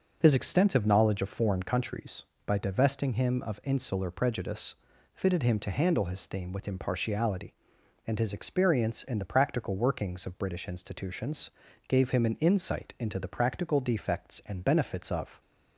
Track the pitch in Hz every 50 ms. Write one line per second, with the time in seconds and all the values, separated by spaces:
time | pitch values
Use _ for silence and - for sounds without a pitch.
0 | _ _ _ _ - 156 139 123 - - - 180 202 208 - 123 104 107 104 104
1 | 110 107 101 98 98 - - - 113 107 98 90 92 - - 123 120 - - -
2 | - 120 - - - _ _ _ _ - 104 101 - 98 92 107 135 139 - -
3 | 143 135 104 107 131 123 123 123 - - 107 - - 139 135 131 - - 98 95
4 | 95 90 - - 127 123 113 - 90 92 95 - - - - _ _ _ _ _
5 | _ _ _ - - 190 180 165 127 120 113 104 - 101 - - 156 180 170 120
6 | 98 87 92 92 - - - 98 90 90 92 98 - 104 95 92 - - 95 -
7 | - 113 101 104 117 110 95 92 101 98 _ _ _ _ _ _ _ _ _ _
8 | _ - 107 104 113 101 101 98 - - _ 185 190 185 156 127 113 110 113 -
9 | - - 123 104 98 - - 131 139 - - 120 - - 95 95 117 131 131 -
10 | 107 92 90 92 - 98 90 _ 98 95 87 87 - - 90 87 - - 98 -
11 | 101 92 92 - 110 135 156 - - - _ _ - - - _ _ - 131 131
12 | 131 127 - 123 117 113 110 - 151 170 202 185 - - - - - - - _
13 | 117 107 - 98 92 92 - - 120 127 - - 175 - 151 139 127 127 117 107
14 | - - 87 - _ - - - - - 101 92 92 135 151 170 - - - 90
15 | - - 92 82 78 - - - _ _ _ _ _ _ _